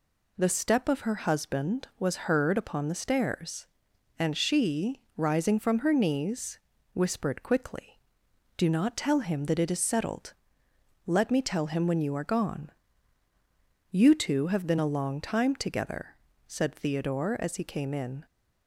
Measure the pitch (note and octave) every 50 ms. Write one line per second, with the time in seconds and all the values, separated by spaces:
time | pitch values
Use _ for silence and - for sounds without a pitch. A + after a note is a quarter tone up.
0 | _ _ _ _ _ _ _ - F3+ F3+ - - - - A3 B3 - - C#4 -
1 | - A3+ G#3+ - - F3 D#3 D3+ - _ - C#3 C#3 E3 A3+ C4+ - - _ _
2 | F#3+ F#3 - - - - E3 D3+ C#3+ D3+ F#3+ - - - - D3 C#3+ D3 F3 -
3 | - - C4 C4+ A3+ C#3 - - E3+ - - - - _ _ _ _ _ _ _
4 | _ _ _ - C#3 C#3+ D#3 - - - D4 D4+ B3 E3+ C#3+ D3 F3 A#3+ C4+ _
5 | _ _ _ - D#3+ D3+ D#3 D#3+ D#3+ G#3+ G#3+ A3 - A#3 A3+ A3+ C4 D#4 D#4 C#4
6 | G#3+ D#3+ D3 C#3 D3 F#3+ A#3+ - - - - _ _ _ _ _ _ _ _ F#3
7 | F3+ F3+ - - - D3 B2+ - - - A#3+ B3+ - - - - - - _ _
8 | _ _ _ _ _ _ _ _ _ _ _ - F3+ D#3+ E3 D#3+ F3+ A#3+ - -
9 | - C#4 D4+ D4 A3 E3+ E3 C#3 D3 D3+ D#3+ D#3+ E3+ E3 F3+ - - - - A3+
10 | - - G1+ - _ - - _ _ _ _ _ _ _ _ _ _ _ _ _
11 | _ - E3+ F#3+ A3 - B3 C4+ C4 - - E3 D3+ D3+ D#3 E3+ E3+ F3 E3+ E3
12 | D3+ C#3+ C#3+ C#3+ D3 - A3 A#3 A3 - - - D3+ - _ _ _ _ _ _
13 | _ _ _ _ _ _ _ _ _ _ _ _ _ _ _ _ _ _ - F3+
14 | A3+ C#4+ D#4 D4+ - - D3 C3+ C#3 F3 G3+ G3+ F3+ D#3+ E3+ D#3+ D#3 D3 C#3+ C#3+
15 | C#3 C3+ C#3 D3 - - - A3+ B3 C4+ C#4 - - - - G#2+ G#2+ - - -
16 | - - _ _ _ _ _ _ _ _ - - E3 C#3+ - - - D3 C#3 C#3
17 | C3+ C#3 C3+ C3+ D3+ G3 A#3+ - - F3 - - F3 - - D#3 C#3 C3+ C#3+ C#3+
18 | C3 B2 C3 C#3+ D#3+ _ _ _ _ _ _ _ _